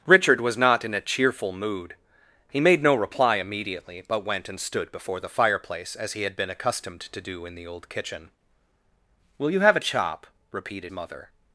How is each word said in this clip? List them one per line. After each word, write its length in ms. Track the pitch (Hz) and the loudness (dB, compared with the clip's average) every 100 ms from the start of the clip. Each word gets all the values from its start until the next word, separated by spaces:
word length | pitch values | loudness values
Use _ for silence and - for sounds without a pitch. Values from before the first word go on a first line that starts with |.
Richard 360 | - 185 170 123 | 8 6 8 4
was 160 | 120 110 | 2 4
not 260 | 127 117 | 4 4
in 120 | 110 | 0
a 60 | 104 | -6
cheerful 500 | - - 131 - 98 | -4 0 0 0 -8
mood. 440 | 92 107 95 87 - _ _ _ _ _ | -6 -6 -6 -10 -18 _ _ _ _ _
He 100 | 139 | 2
made 220 | 165 170 | 4 6
no 120 | 147 | 6
reply 420 | 131 98 - 123 104 | 4 2 2 4 4
immediately, 680 | 92 104 101 87 - 90 - | -2 -6 -6 -8 -10 -16 -4
but 180 | 110 | -4
went 220 | 98 98 87 | -2 -4 -6
and 120 | 92 | -10
stood 320 | - 107 82 | -6 -4 -6
before 300 | - - 92 | -8 -6 -6
the 80 | 90 | -6
fireplace, 680 | - 113 98 - 85 90 | 2 2 2 -4 -10 -8
as 180 | - 110 | -10 -8
he 100 | 107 | -4
had 140 | 101 95 | -6 -4
been 120 | 92 | -6
accustomed 520 | 90 127 - - 87 | -2 -2 -2 -10 -14
to 200 | - 107 | -14 -12
do 240 | 92 90 | -10 -10
in 100 | 87 | -10
the 120 | 87 85 | -12 -12
old 220 | 87 - | -14 -10
kitchen. 420 | - - 85 65 _ _ _ _ _ _ _ _ _ _ _ | -10 -8 -12 -14 _ _ _ _ _ _ _ _ _ _ _
'Will 140 | 147 | 0
you 100 | 190 | 6
have 160 | 208 190 | 6 4
a 60 | |
chop?' 440 | - 123 87 80 - _ _ | 0 0 0 -4 -14 _ _
repeated 420 | 101 - 98 87 | -10 -8 -10 -10
mother. 400 | 92 80 71 - _ _ | -10 -10 -12 -18 _ _